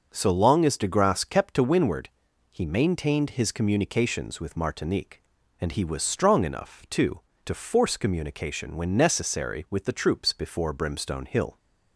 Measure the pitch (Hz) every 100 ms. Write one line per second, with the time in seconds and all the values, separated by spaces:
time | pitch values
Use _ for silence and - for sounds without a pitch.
0 | _ - 104 90 113 156 156 - 98 101
1 | 98 92 - - - - 123 180 135 69
2 | - _ _ _ _ - 82 92 165 175
3 | 151 147 143 - 110 - 104 104 95 -
4 | 120 - 57 - 78 - 80 - 80 95
5 | - - _ _ _ _ 87 - 82 73
6 | - - 190 202 82 60 - - - -
7 | 113 - _ _ - 92 - 233 247 -
8 | 107 85 73 - 78 - - 78 87 101
9 | 160 - - - 64 53 - 98 - 123
10 | 180 113 - - 78 - 80 71 78 73
11 | - 67 67 120 76 _ _ _ _